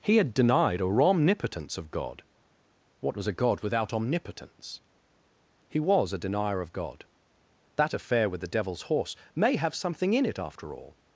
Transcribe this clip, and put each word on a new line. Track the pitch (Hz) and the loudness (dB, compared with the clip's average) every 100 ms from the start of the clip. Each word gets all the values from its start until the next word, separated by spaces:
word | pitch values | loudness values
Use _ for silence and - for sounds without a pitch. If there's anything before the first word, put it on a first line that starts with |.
He | - 220 | 6 4
had | 151 | 4
denied | 107 120 135 143 90 | 4 4 6 4 2
a | |
omnipotence | 92 107 160 190 151 202 - 87 73 - | 2 4 4 4 4 2 -2 -6 -8 -10
of | 78 | -6
God; | 82 64 62 _ _ _ _ _ _ _ _ | -6 -6 -10 _ _ _ _ _ _ _ _
what | 139 | -6
was | 110 98 | -2 -4
a | |
God | 90 123 110 | 0 0 2
without | 104 113 110 | 0 -2 0
omnipotence? | 113 113 170 - - - _ - - _ _ _ _ _ _ _ _ _ | -2 0 -2 -4 -14 -18 _ -18 -18 _ _ _ _ _ _ _ _ _
He | 156 | -2
was | 156 196 95 | 2 2 2
a | 92 | -2
denier | 95 101 104 98 | -2 -2 0 -2
of | 85 | -4
God; | 98 80 64 - _ _ _ _ _ _ | -8 -8 -10 -20 _ _ _ _ _ _
that | - 151 | 0 0
affair | - - 120 107 | -2 0 2 2
with | 87 | 0
the | 87 | -2
devil's | 110 95 87 | -2 -2 -6
horse | - 151 - - - | -2 -2 -2 -10 -10
may | - 240 165 | -2 0 0
have | 160 | -2
something | - 180 165 185 | -4 -6 -2 0
in | 240 | 0
it | 220 - | 0 -2
after | 80 - 78 | -8 -10 -12
all! | 65 65 _ _ | -12 -14 _ _